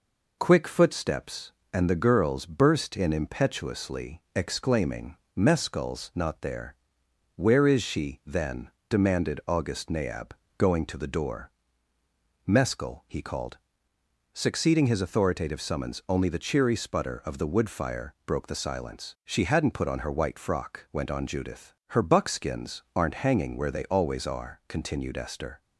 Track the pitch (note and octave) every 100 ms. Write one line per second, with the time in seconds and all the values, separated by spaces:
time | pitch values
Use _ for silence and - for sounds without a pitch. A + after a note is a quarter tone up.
0 | _ _ _ _ - F3 - - E3+ -
1 | - C#2 - - - _ _ F#2+ F2+ F2
2 | A#2 B2 D#2 C2+ F2 D#2+ C#3 D#3+ - -
3 | F2 D#2 D2+ - C3+ - C2+ A#1+ - C2
4 | B1 D#2 _ - F2+ - - A#2+ D#2 A#1
5 | B1 - _ - A2 E3+ - D#2+ B1 C2
6 | - F2 E2 - C#2+ A#1+ A#1 - _ _
7 | _ _ _ - F#2+ C3 C#3+ C3+ - -
8 | C#2+ C#2 D2 E2 D2 B1 - _ _ G#2+
9 | G2 F2+ D#2+ C#2 - E2+ D2 C2+ - D#2+
10 | C2 A1+ A#1 - _ _ F#2+ E2+ D2 C#2+
11 | C#2+ E2 C#2 A1 - _ _ _ _ _
12 | _ _ _ _ - A2 C3 - B1+ A#1+
13 | _ D#2 - C2 B1 - _ _ _ _
14 | _ _ _ - B2 - D#3+ D#3+ C3+ G#2+
15 | F#2 A2+ F#2+ F2 D#2+ D2+ - D#2 B1 -
16 | - F#2 F#2 E2 - C#3+ B2+ A2+ - E2+
17 | C2 A#1+ - C#2 D2+ F#2+ A2 - C2 A#1+
18 | C2+ _ - C#2+ - - D#2 C2 A#1 G#1
19 | - - - - F2 D#3 D3 - D2+ C2+
20 | D2 C#2+ D2+ - - D#2 - - - C#2+
21 | C#2 C#2 C2+ C#2+ A#1+ - - _ _ A#2+
22 | F2 F#3 - - D#2 A#1 B1 - _ F#2
23 | D#2+ - C3 A#2+ C2 A#1+ C#2+ - - F#2+
24 | D#2 C2 D2 B1+ B1 - _ E2 D2 D2
25 | C2 B1 A#1 - B1 A#1+ _